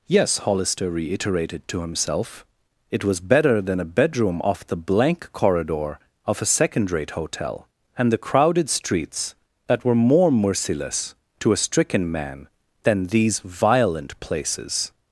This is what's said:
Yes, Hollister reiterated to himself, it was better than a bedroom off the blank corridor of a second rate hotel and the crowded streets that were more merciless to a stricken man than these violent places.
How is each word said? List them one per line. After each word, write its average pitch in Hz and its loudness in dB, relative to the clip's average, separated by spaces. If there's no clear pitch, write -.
Yes, 165 2
Hollister 95 -2
reiterated 85 -4
to 90 -4
himself, 85 -6
it 104 -4
was 95 0
better 120 4
than 92 -2
a 87 -2
bedroom 113 0
off - -2
the 95 -6
blank 110 0
corridor 80 0
of 107 -2
a 107 -2
second 120 0
rate 78 -4
hotel 73 -8
and 120 2
the 113 2
crowded 160 2
streets - -4
that 120 0
were 120 4
more 143 6
merciless 98 -2
to 107 4
a 95 4
stricken 98 0
man 69 -8
than 98 2
these 110 2
violent 95 0
places. - -6